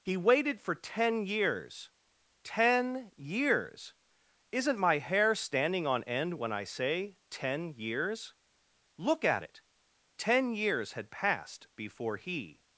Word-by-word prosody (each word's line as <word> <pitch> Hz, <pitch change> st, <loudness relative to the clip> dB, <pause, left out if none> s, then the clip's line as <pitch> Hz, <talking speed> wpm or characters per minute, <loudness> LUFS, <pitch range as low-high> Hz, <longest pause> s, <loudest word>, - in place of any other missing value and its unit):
He 185 Hz, 0 st, -1 dB
waited 250 Hz, +6 st, +5 dB
for 175 Hz, -, -2 dB
ten 225 Hz, +3 st, -1 dB
years! 210 Hz, +1 st, -1 dB, 0.5 s
Ten 245 Hz, 0 st, +2 dB
years! 240 Hz, -, -1 dB, 0.6 s
Isn't 260 Hz, -1 st, +1 dB
my 175 Hz, -5 st, +5 dB
hair 205 Hz, +8 st, +4 dB
standing 165 Hz, 0 st, 0 dB
on 130 Hz, -4 st, +1 dB
end 150 Hz, +8 st, -2 dB
when 115 Hz, -1 st, -3 dB
I 100 Hz, -1 st, -3 dB
say 180 Hz, -, -3 dB
ten 145 Hz, +5 st, -4 dB
years? 115 Hz, -, -4 dB, 0.6 s
Look 320 Hz, +1 st, 0 dB
at -, -, +3 dB
it! -, -, -16 dB, 0.6 s
Ten 245 Hz, +2 st, +3 dB
years 215 Hz, -1 st, -1 dB
had -, -, -10 dB
passed -, -, -2 dB
before 110 Hz, 0 st, -6 dB
he 150 Hz, -, -8 dB
190 Hz, 125 wpm, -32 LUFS, 140-230 Hz, 0.6 s, waited